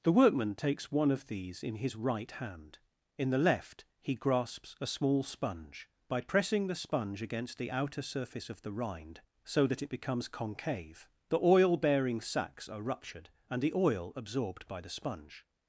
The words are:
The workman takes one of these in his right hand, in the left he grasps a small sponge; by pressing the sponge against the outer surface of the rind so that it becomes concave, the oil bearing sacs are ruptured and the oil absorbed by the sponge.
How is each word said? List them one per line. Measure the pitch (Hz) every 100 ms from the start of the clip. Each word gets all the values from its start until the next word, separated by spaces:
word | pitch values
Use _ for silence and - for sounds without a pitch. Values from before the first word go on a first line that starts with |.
The | 170
workman | 185 262 135 107
takes | 101 147 - -
one | 143 147
of | 135 -
these | 101 92 87
in | 131
his | 110 131
right | 110 123 113 113
hand, | - 117 85 76 - _ _ _ -
in | 131
the | 131
left | 170 110 - - - _
he | -
grasps | 127 139 127 120 - - -
a | 135
small | - 139 139
sponge; | 135 - 117 85 76 - - _ _
by | 123
pressing | - 196 196 214
the | 190
sponge | 175 - 143 101 98
against | 110 113 120 -
the | 123
outer | 127 143 147
surface | 131 139 123 120 -
of | 110
the | 107
rind | 104 113 85 78 82 _ _
so | - - 135
that | 131
it | 143
becomes | - - 123 -
concave, | - 110 101 - 113 80 80 - _ _
the | 160
oil | 175 185 185
bearing | 170 147 139 131 117
sacs | - 139 90 - -
are | 107
ruptured | 110 123 - 82 - _ _
and | 123
the | 151
oil | 185 180 101 87
absorbed | - 101 127 104 87 -
by | 95
the | 87
sponge. | - - 87 76 - _ _